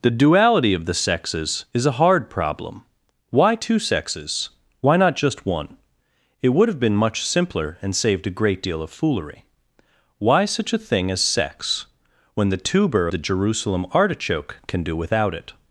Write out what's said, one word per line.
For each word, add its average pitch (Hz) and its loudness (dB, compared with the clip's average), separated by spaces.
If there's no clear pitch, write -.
The 120 4
duality 151 4
of 82 -2
the 87 -2
sexes - -4
is 120 0
a 143 2
hard 160 2
problem. - -6
Why 180 4
two 226 -2
sexes? - -4
Why 147 4
not 185 4
just - -2
one? 82 -4
It 127 2
would 185 4
have 170 -6
been 113 2
much 107 0
simpler 87 -2
and 98 -4
saved 98 0
a 101 -2
great 98 0
deal 80 -6
of 78 -8
foolery. 101 -4
Why 139 4
such - -4
a 220 -2
thing 95 0
as 92 -2
sex, - -4
when 101 2
the 95 0
tuber 123 2
the 85 -4
Jerusalem 95 -2
artichoke 156 -2
can 90 -4
do 80 -4
without 95 -2
it? - -14